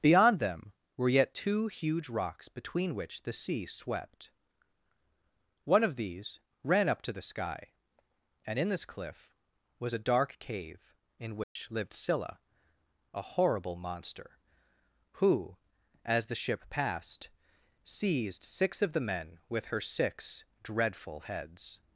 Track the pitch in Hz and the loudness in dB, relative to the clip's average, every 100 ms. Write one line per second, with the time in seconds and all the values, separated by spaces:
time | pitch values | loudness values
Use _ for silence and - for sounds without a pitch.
0 | 147 175 226 190 104 85 101 _ _ - | 8 8 8 6 0 -2 -12 _ _ 0
1 | 127 131 131 - 202 208 220 - 156 160 | 4 6 4 2 0 0 -2 -2 -2 -2
2 | 151 113 87 - - - - 170 185 110 | -2 -2 -2 -4 -14 -12 -6 -2 -2 -2
3 | 85 - - - - 139 90 - - 107 | -6 -6 -4 0 0 -2 -2 -4 -2 -4
4 | - _ - _ _ _ _ _ _ _ | -4 _ -20 _ _ _ _ _ _ _
5 | _ _ _ _ _ _ - 196 220 123 | _ _ _ _ _ _ 2 4 4 0
6 | 104 87 104 - _ _ 135 190 180 - | -4 -6 -10 -12 _ _ 0 2 2 0
7 | - 98 - - 87 76 - _ _ _ | -4 -2 -4 -2 -4 -6 -12 _ _ _
8 | _ _ _ _ - 110 190 190 - - | _ _ _ _ -4 0 0 0 -4 -8
9 | 82 - - _ _ _ _ _ 120 113 | -8 -10 -20 _ _ _ _ _ -4 0
10 | 110 123 139 - - 107 80 82 _ _ | 4 4 4 -4 -8 -6 -8 -14 _ _
11 | _ _ 113 107 104 - - 110 101 - | _ _ -10 -6 -6 -8 -6 -4 -2 -2
12 | - 151 87 - _ _ _ _ _ _ | 0 0 -2 -10 _ _ _ _ _ _
13 | _ 101 - - 180 107 90 87 90 87 | _ -8 -4 4 4 4 -2 -4 -4 -6
14 | - - - _ _ _ _ _ _ _ | -8 -12 -14 _ _ _ _ _ _ _
15 | _ - 196 131 87 92 _ _ _ _ | _ 2 4 4 0 -14 _ _ _ _
16 | - 117 113 117 - 110 - - 135 85 | 0 0 0 -4 -2 -4 -4 -2 -2 -4
17 | - - - _ _ _ _ _ - - | -6 -10 -12 _ _ _ _ _ -8 -2
18 | 208 143 107 - - - 185 - 185 151 | 0 0 -2 -4 -2 2 2 2 0 0
19 | 113 90 80 85 _ 117 - 110 - - | 0 -2 -6 -16 _ -4 -2 -2 0 2
20 | 123 - - - - _ - 107 113 - | 0 0 -8 -8 -12 _ -4 0 0 0
21 | - 78 - 92 78 85 - - _ | -10 -10 -6 -6 -8 -4 -4 -4 _